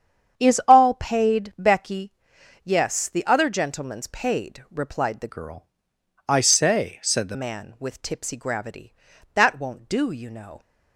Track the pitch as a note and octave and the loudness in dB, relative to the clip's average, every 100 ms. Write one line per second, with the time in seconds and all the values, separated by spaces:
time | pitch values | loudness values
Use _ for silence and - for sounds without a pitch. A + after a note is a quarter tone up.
0 | _ _ _ _ B3+ B3 - C4 B3+ A#3+ | _ _ _ _ 2 4 8 8 8 0
1 | - A#3 A3 A3 G3+ - F#3+ F#3+ - F#3+ | -4 0 2 0 -4 0 2 2 -2 -10
2 | G3 _ _ _ - _ F3 F#3 A#2 - | -10 _ _ _ -20 _ 0 0 2 -4
3 | - F3 - C4 D#4 G3 D3 C#3+ C3+ A2 | -4 -4 2 2 2 -2 -4 -6 -10 -10
4 | - - B3+ F3+ F#2+ - - D#3 C#3 - | -12 -8 -4 -4 -6 -18 -12 -8 -8 -4
5 | B2 A2 A2+ - D#2+ E2 _ _ _ _ | -4 -4 -12 -12 -14 -16 _ _ _ _
6 | _ _ - C#3 - - D#3+ G#3+ F2+ - | _ _ 0 2 4 4 2 2 -4 -8
7 | - B2 F#2+ G2+ B2 A2 F#2 A2 C3 - | -4 -4 -4 -8 -8 -10 -14 -12 -12 -12
8 | - D#3+ - B2 C3 A2+ A2+ - - _ | -12 -10 -10 -10 -6 -6 -6 -14 -20 _
9 | _ _ _ - A3+ C#3 C3+ A#2+ A#2 A3 | _ _ _ 2 2 2 -10 -10 -6 -2
10 | C#4+ C3 A#2 A2+ G2+ - _ _ _ | -2 -6 -12 -14 -16 -20 _ _ _